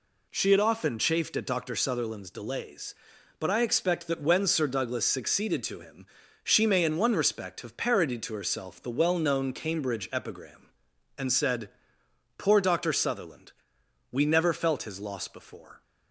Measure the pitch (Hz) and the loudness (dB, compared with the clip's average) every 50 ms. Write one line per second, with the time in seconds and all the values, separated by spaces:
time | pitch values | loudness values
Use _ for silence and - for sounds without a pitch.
0 | _ _ _ _ _ _ - - - 196 196 190 208 220 226 220 - 147 120 110 | _ _ _ _ _ _ -6 0 4 6 6 6 6 2 2 2 0 -2 0 0
1 | - - 160 170 156 - - 131 107 - 127 123 - - 117 - - 143 123 120 | 0 0 2 0 0 -2 -4 -4 -2 0 -2 -2 -2 -4 -4 -2 -2 -2 -2 -2
2 | 120 110 110 104 98 92 _ 113 104 113 135 131 101 78 73 73 - - - _ | -2 -4 -6 -8 -10 -12 _ -8 -6 -4 -4 -6 -6 -8 -12 -14 -14 -14 -14 _
3 | - - - - - _ _ _ 160 160 196 233 240 190 - - - 185 175 170 | -20 -20 -20 -20 -20 _ _ _ -2 0 2 2 2 2 0 0 2 0 0 0
4 | - - 165 - 147 147 175 190 202 180 - - 156 139 123 135 131 117 123 117 | 0 -4 -4 0 4 4 4 4 4 0 2 2 0 2 2 0 0 0 -2 -2
5 | - - - 135 113 - - - 214 214 170 135 107 - 104 87 82 80 76 82 | 0 0 -2 -2 -2 -2 -2 -2 0 0 -2 -2 -2 -6 -8 -10 -12 -16 -18 -20
6 | 95 _ - - - - _ _ _ - - - 220 214 196 180 170 156 156 160 | -20 _ -20 -20 -20 -20 _ _ _ 2 2 4 4 4 4 4 4 2 2 2
7 | 208 240 226 170 139 - - - 98 90 - - - 113 - - - 240 240 202 | 2 2 2 2 2 0 -2 -4 -10 -10 -10 -12 -14 -14 -10 -6 -2 0 2 2
8 | 170 139 123 113 - - 110 104 90 - - 107 95 92 - - - 127 117 127 | 2 2 0 -6 -4 -6 -6 -4 -4 -4 -4 -4 -6 -10 -14 -8 -8 -4 2 2
9 | 165 175 185 175 160 147 139 135 135 135 127 - - 160 165 165 135 127 120 110 | 2 4 4 2 2 2 2 2 0 -2 -4 -4 -4 -2 -2 0 0 0 -2 -2
10 | - - - 131 - 117 95 90 82 76 - - - _ _ _ _ _ _ _ | -4 -4 -6 -6 -4 -6 -10 -10 -14 -16 -18 -20 -20 _ _ _ _ _ _ _
11 | _ _ _ - 135 131 123 - 147 131 123 120 110 - _ _ _ _ _ _ | _ _ _ -6 -2 -2 0 0 2 0 0 -2 -4 -10 _ _ _ _ _ _
12 | _ _ _ _ _ _ _ - - 196 214 208 170 185 175 165 - 165 139 - | _ _ _ _ _ _ _ -2 4 6 6 6 6 4 0 2 0 0 0 0
13 | - 147 123 98 90 82 78 - - - _ _ _ _ _ _ _ _ _ _ | 0 -2 -2 -4 -8 -12 -14 -18 -20 -20 _ _ _ _ _ _ _ _ _ _
14 | _ _ - 135 147 151 156 160 160 175 160 - - 165 151 - - 110 92 95 | _ _ 0 2 2 4 4 4 4 4 2 2 2 2 2 0 -2 -8 -8 -6
15 | 101 101 98 95 - - - 92 - - - 85 80 - - - _ _ _ _ | -6 -6 -6 -6 -8 -10 -12 -16 -16 -16 -18 -18 -18 -20 -20 -20 _ _ _ _
16 | _ _ | _ _